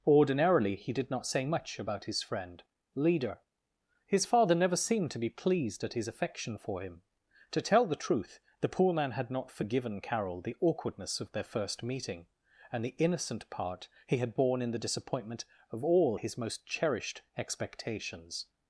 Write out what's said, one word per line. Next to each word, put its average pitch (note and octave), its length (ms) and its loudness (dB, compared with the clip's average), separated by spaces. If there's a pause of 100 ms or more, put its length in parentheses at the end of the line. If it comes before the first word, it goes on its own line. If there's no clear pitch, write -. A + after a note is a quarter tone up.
Ordinarily C#3+ 680 6
he A#2 180 -8
did B2+ 180 -2
not B2+ 160 -4
say C3+ 180 -2
much D#3+ 320 -4
about G#2 280 -6
his - 180 -4
friend; F2+ 400 -8 (320)
leader C#3 440 0 (680)
his F#3+ 180 2
father G#3+ 300 6
never F3+ 200 2
seemed F#3 360 0
to B2 80 -6
be A2+ 100 0
pleased E3 540 0
at A2+ 100 -6
his A#2 140 -2
affection A#2 500 -6
for F#2+ 240 -6
him. F2 220 -12 (480)
To D#3 100 0
tell A3+ 240 6
the D3+ 120 -2
truth, - 420 -2 (220)
the - 80 2
poor F#3 240 4
man D3 180 0
had A#2 180 -4
not B2+ 220 -4
forgiven A2 500 -2
Carol F#2 400 -2
the A2+ 200 -6
awkwardness - 580 0
of - 140 -8
their G#2 100 -4
first - 400 -6
meeting, A#2 460 -6 (420)
and A#2 140 -2
the C3 120 -6
innocent D#3+ 520 0
part F#2 400 -6 (180)
he C3+ 120 2
had A#2+ 160 -2
borne B2+ 260 2
in A#2+ 100 -2
the A2+ 80 -2
disappointment A2+ 680 -6 (260)
of A#2 120 -6
all D#3+ 340 4
his G#2+ 220 -6
most A2+ 300 -6
cherished - 560 -4 (160)
expectations. F#2+ 1120 -8 (220)